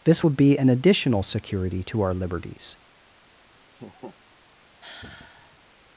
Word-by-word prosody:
This 165 +1 +3
would 150 -5 +2
be 140 0 +5
an 135 -2 +3
additional 130 - +3
security 95 -3 -5
to 110 +3 -5
our 95 -2 -1
liberties." 90 -2 -6
115 Hz, 90 wpm, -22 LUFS, 95-140 Hz, -, be